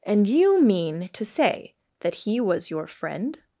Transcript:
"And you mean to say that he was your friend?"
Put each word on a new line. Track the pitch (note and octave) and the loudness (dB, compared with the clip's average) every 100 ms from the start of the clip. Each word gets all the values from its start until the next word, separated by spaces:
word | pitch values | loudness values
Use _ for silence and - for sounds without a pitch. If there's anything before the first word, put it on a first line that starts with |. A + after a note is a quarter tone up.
"And | - G#3 G3+ | 2 2 4
you | C#4+ G4 G4 | 4 4 6
mean | B3+ F#3 E3 D#3+ F3+ | 4 4 0 -4 -8
to | - | -8
say | - - B3 - - _ _ _ | -6 0 0 0 -12 _ _ _
that | F3 - | -6 -4
he | G#3+ A#3 | -4 -2
was | G#3+ E3+ - | 0 -2 -2
your | D#3 D#3 | -8 -8
friend?" | - D#3+ D#3 A#3+ D#4 _ _ | -10 -8 -6 -6 -8 _ _